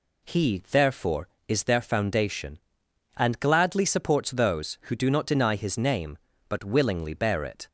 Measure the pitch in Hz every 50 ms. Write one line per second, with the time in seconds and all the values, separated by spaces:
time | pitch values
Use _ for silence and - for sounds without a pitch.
0 | _ _ _ _ _ - - 175 165 127 101 90 - - - 139 143 135 131 -
1 | - 90 78 73 80 _ _ _ _ - 110 - - - 120 120 120 - 120 104
2 | 101 101 98 110 107 101 - - - 71 71 - _ _ _ _ _ _ _ _
3 | _ _ _ - 127 120 117 - - 143 156 165 180 180 - 196 196 - - 180
4 | - - 151 135 - - 131 123 120 104 87 78 78 - - _ - - 120 110
5 | 127 131 139 151 - - 151 135 127 110 107 98 107 98 - - 117 139 135 95
6 | 80 73 76 - _ _ _ _ _ _ 104 - - 98 107 143 139 113 95 85
7 | 80 78 76 - 110 113 98 78 73 65 - - - _